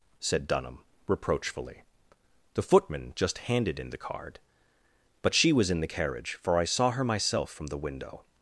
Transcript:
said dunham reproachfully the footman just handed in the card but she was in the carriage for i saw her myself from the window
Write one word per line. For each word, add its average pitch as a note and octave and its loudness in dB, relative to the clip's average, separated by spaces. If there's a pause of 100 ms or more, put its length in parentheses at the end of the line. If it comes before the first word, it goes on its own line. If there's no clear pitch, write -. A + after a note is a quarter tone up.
(180)
said D2 -2
dunham C2+ -4 (280)
reproachfully - -2 (720)
the G#2+ -2
footman C2+ 2
just - -2
handed G#2+ 0
in B1+ -10
the B1 -10
card - -10 (840)
but F#2+ 2
she - 6
was A2+ 6
in E2+ 2
the D#2+ 0
carriage C#2+ -4
for F2 4
i F2 4
saw B2 2
her C3 -2
myself G2+ 0
from D2+ -10
the C#2+ -6
window C#2+ -8 (180)